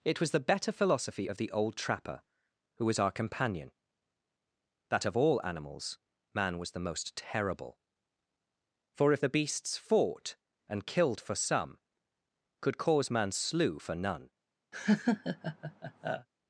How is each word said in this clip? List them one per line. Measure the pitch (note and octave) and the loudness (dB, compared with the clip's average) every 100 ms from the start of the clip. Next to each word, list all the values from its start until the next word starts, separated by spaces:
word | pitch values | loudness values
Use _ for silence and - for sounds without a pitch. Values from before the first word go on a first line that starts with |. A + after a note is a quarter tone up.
It | - D#3 | 0 0
was | E3+ | 2
the | D#3 | 2
better | C3 G3 - | 2 2 0
philosophy | - G3 C#3 - - G2+ | 0 2 2 0 -4 -6
of | G2+ | -4
the | A2+ | -2
old | G#2+ A2 | 0 0
trapper | - - G#2+ - C2+ _ _ _ _ _ _ | -2 -2 -2 -4 -10 _ _ _ _ _ _
who | |
was | A2+ A2 | 0 4
our | G2 | 2
companion | - A2+ - B2+ F2 C2 _ _ _ _ _ _ _ _ _ _ _ _ | 2 -4 0 -2 -2 -8 _ _ _ _ _ _ _ _ _ _ _ _
that | G#2+ | 0
of | G#2+ G2+ | 2 4
all | D#3 B2+ | 4 2
animals | F2+ E2 D2 D2 - - _ _ _ | 0 -6 -8 -10 -10 -12 _ _ _
Man | G#2+ F#2+ F2 | -2 -2 -2
was | F2 | -6
the | F2+ | -6
most | F2 E2 - - | -6 -6 -8 -12
terrible; | - A2+ G2+ E2+ B1+ - _ _ _ _ _ _ _ _ _ _ _ | -6 -2 0 -2 -8 -14 _ _ _ _ _ _ _ _ _ _ _
for | - C#3+ | 2 4
if | C#3+ | 4
the | C#3 | 2
beasts | D3+ D3 - - - | 0 0 -4 -6 -8
fought | - A3 G#2 - - - _ _ - | 2 4 4 -2 -10 -12 _ _ -6
and | G#2 - | -6 -2
killed | - D#3+ G#2+ | 2 2 0
for | - | -4
some | G2+ - C#3 D2+ - _ _ _ _ _ _ _ _ | -4 0 -2 -2 -12 _ _ _ _ _ _ _ _
could | C3+ A#2+ | -2 0
cause | - D3+ B2+ | 2 2 2
Man | A#2 G2 | 0 0
slew | - - E3 C#3+ D2 | -2 -2 2 0 0
for | - | -6
none. | E2+ G2 F#2 B2+ _ _ _ _ - - G#3 - G#3+ - E3+ - - D#3 - - _ - C3 - _ | -2 -2 -4 -8 _ _ _ _ -6 2 4 2 0 -4 -6 -8 -8 -14 -12 -18 _ -6 -6 -8 _